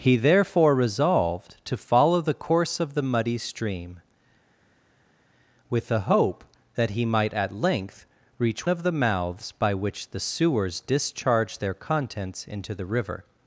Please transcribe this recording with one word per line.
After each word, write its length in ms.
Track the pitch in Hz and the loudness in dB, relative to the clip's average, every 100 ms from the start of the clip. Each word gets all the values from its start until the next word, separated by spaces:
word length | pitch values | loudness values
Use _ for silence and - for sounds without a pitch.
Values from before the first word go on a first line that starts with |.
He 160 | 131 123 | 4 4
therefore 560 | 127 190 196 180 156 | 6 4 4 4 4
resolved 840 | 131 120 104 156 165 85 87 - - | 6 2 2 2 2 0 -2 -10 -18
to 120 | - 120 | -8 -8
follow 440 | - 120 151 175 | 2 4 6 4
the 120 | 156 | 0
course 460 | 139 - 165 165 - | -4 0 0 0 -2
of 160 | 160 | -4
the 80 | 143 | -2
muddy 340 | 135 120 117 117 | 0 0 0 -2
stream, 640 | - - 110 90 87 90 _ _ _ _ _ _ _ _ _ _ _ _ _ _ _ _ _ | -6 -6 -4 -4 -8 -16 _ _ _ _ _ _ _ _ _ _ _ _ _ _ _ _ _
with 200 | 120 - | -2 0
the 100 | 113 | -2
hope 460 | 98 202 113 - - _ _ | 2 2 2 -2 -16 _ _
that 160 | - 117 | -2 -2
he 120 | 101 | 0
might 300 | 117 110 107 | 0 2 0
at 280 | 107 98 101 | 0 -4 0
length 440 | 170 131 95 - - _ _ _ | -2 -2 -6 -14 -20 _ _ _
reach 280 | 120 107 170 | -2 -2 -4
of 140 | 170 | -2
the 80 | 175 | -2
mouths 600 | 160 120 95 87 92 - | 0 0 0 -2 -6 -14
by 220 | - 107 | -2 -2
which 340 | 98 101 - - | 0 -4 -6 -10
the 120 | - | -8
sewers 600 | - - 165 123 95 82 | -8 -2 0 0 -2 -6
discharge 760 | - 139 - - 135 113 110 - | -4 -2 -2 -4 0 2 0 -4
their 160 | 101 | -6
contents 720 | 95 - 156 131 - 95 - - | -6 -4 -4 -2 -6 -8 -10 -12
into 280 | 101 95 | -10 -8
the 120 | 95 92 | -8 -2
river. 400 | 117 107 92 - _ | -2 -4 -10 -12 _